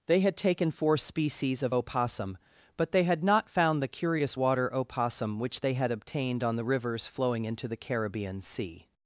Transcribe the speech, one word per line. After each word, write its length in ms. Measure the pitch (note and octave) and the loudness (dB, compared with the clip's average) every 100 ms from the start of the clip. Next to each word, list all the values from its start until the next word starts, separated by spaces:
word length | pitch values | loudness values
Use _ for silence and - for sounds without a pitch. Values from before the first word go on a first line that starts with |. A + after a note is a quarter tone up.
| - | 4
They 140 | F3+ | 4
had 140 | F#3+ | 4
taken 360 | F3+ G3+ F3+ E3 | 2 0 2 0
four 260 | - D#3 D#3 | 2 2 2
species 640 | - - D3+ - C3+ B2+ | 0 -2 -2 0 -2 0
of 120 | C3 | 0
opossum, 640 | B2 A#2+ C3 A#2+ - G2 F#2 _ _ _ - | 0 0 -2 -2 -2 -8 -8 _ _ _ -4
but 160 | E3 | 2
they 100 | F#3+ | 4
had 200 | F3 E3 | 4 2
not 260 | F#3 G#3+ - | 4 2 2
found 340 | - E3 D3+ | 2 4 2
the 60 | C3+ | -2
curious 500 | - E3+ D#3+ C#3 C3 | -2 0 0 0 2
water 360 | C3 B2+ B2+ | 2 2 0
opossum 680 | C3 B2+ - A#2+ - A2 G#2+ | -2 -4 -2 -2 -2 -4 -2
which 200 | B2 - | -4 -2
they 140 | C3+ | -2
had 160 | C3 B2+ | 0 -2
obtained 540 | A2+ - D3+ C3 B2 | -2 -4 -4 -2 -2
on 120 | A#2 A2+ | 0 -2
the 80 | |
rivers 420 | A#2 C3+ A#2+ A#2 - | 0 -2 -2 -6 -8
flowing 380 | - B2+ A#2 | -2 0 0
into 220 | A2+ A2+ A#2+ | -4 -6 -6
the 80 | A2 | -8
Caribbean 680 | - A#2+ G#2+ G#2+ G2 F#2+ | -4 -2 -2 -4 -6 -6
Sea. 460 | - - F#2 E2+ _ _ | -8 -8 -8 -10 _ _